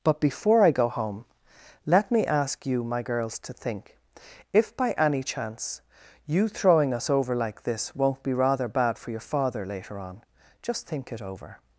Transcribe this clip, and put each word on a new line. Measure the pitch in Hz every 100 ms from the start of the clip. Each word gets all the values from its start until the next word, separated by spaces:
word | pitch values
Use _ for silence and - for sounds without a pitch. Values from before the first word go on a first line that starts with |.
But | - 151
before | 147 - 208 226
I | 190
go | 131 120
home | 123 107 101 - _ _ _ - _
let | - 180 208
me | 233
ask | - 147 139 -
you, | 135 123
my | 117 120
girls, | 120 120 113 -
to | -
think | - 127 104 - _ _ - - - _
if | 202 220 -
by | 247
any | - 151 139
chance | 131 - 110 113 - - _ _ - - -
you | 160 220
throwing | - 190 165 143
us | 120 -
over | 139 127
like | 123 113 -
this | - 113 - -
won't | 135 131
be | 135
rather | 127 131 131 120
bad | 127 120 110
for | -
your | 113
father | - 147 135 120 95
later | 101 98 101
on? | 92 95 _ _ _ _
Just | - 233 -
think | 147 -
it | 110
over." | 98 95 - - _